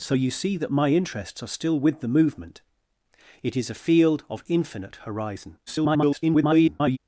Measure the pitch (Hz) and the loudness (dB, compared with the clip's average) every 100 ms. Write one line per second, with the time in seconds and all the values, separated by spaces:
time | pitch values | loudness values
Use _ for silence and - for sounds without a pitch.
0 | - 135 131 - 190 185 151 139 143 165 | -2 -2 -2 -4 -4 -4 -2 0 2 2
1 | 185 110 92 - - - 165 156 147 156 | 0 -8 -12 -14 -12 -6 -4 0 0 0
2 | 117 143 160 - 82 - _ _ _ _ | 0 2 2 0 -18 -20 _ _ _ _
3 | _ _ _ _ 127 127 113 110 - 165 | _ _ _ _ -6 -4 -6 -8 2 4
4 | 160 151 _ 110 - 170 165 104 95 - | 4 2 _ -12 -4 -2 -2 -10 -14 -14
5 | - 107 107 98 - 78 - - 156 151 | -10 -8 -8 -10 -16 -20 -10 -2 0 2
6 | 147 143 160 156 147 160 160 - 147 131 | 2 0 0 4 6 6 4 2 -2 0